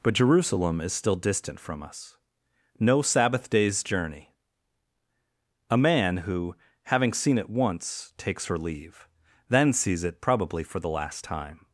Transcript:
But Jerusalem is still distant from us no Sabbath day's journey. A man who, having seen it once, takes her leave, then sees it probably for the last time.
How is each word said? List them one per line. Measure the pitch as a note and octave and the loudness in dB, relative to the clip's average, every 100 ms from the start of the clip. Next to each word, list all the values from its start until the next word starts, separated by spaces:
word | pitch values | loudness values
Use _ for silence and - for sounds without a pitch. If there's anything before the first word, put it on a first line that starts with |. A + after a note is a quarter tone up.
But | A#2 | 2
Jerusalem | G2+ B2+ E3+ E3+ F#2+ F2 E2 | 4 4 4 2 0 0 0
is | E2+ | -4
still | - G#2+ | -2 0
distant | F#2 G2+ G2 - D2+ | 0 0 -2 -6 -12
from | - D2+ | -10 -10
us | D2+ - - _ _ _ _ _ _ _ | -10 -16 -18 _ _ _ _ _ _ _
no | A2 C3+ | 4 4
Sabbath | C#3 C#3+ B2 B2 - | 4 2 2 0 2
day's | A2 G#2 G#2 | 2 2 0
journey. | - F#2+ E2 D2 - _ _ _ _ _ _ _ _ _ _ _ _ _ _ | -2 -2 -2 -8 -20 _ _ _ _ _ _ _ _ _ _ _ _ _ _
A | A#2 | 2
man | D3 D#3+ F#2+ F2+ | 4 4 2 -2
who, | F2 F2+ F2 - _ _ | -4 -4 -4 -8 _ _
having | - C3 B2 | -2 0 2
seen | - D3 B2 | 0 2 2
it | - | 0
once, | A2+ A#2+ E2+ - - - - | 0 0 -2 -8 -12 -14 -8
takes | - F#2 - | -6 -6 -4
her | E2 | -4
leave, | E2 D2+ D#2 - - _ _ _ _ | -4 -8 -12 -20 -20 _ _ _ _
then | B2 D3 | 4 4
sees | B2 G2 F2 | 2 0 0
it | E2+ - | -2 -4
probably | - B2 E2+ E2 | 0 0 0 -4
for | D#2+ F#2+ | -6 -6
the | E2 | -4
last | D#2 D2+ - | -4 -6 -10
time. | - D#2+ D2 D#2 _ | -8 -8 -8 -16 _